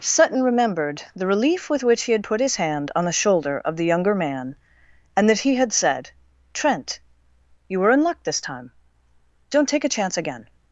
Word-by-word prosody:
Sutton 320 -5 +4
remembered 215 - 0
the 190 -1 -4
relief 265 - +1
with 290 -3 -1
which 235 -1 +3
he 235 0 -3
had 215 -3 +1
put 215 +3 -3
his 270 -1 +2
hand 150 -5 -2
on 170 - 0
the 175 - -2
shoulder 160 -7 +1
of 155 - -5
the 170 - -3
younger 175 +5 +2
man 135 -7 -4 0.6
and 200 +3 +4
that 220 -2 +4
he 275 -1 +2
had 255 -3 +1
said, - - +1 0.5
"Trent, - - -2 0.7
you 190 0 -4
were 205 +4 +4
in 275 +5 +5
luck 340 -1 -2
this 155 - -2
time. 125 -1 -11 0.8
Don't 290 0 +3
take 295 +2 0
a 290 -3 0
chance 190 -4 -2
again." 150 -10 -6
200 Hz, 195 wpm, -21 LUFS, 160-255 Hz, 0.8 s, in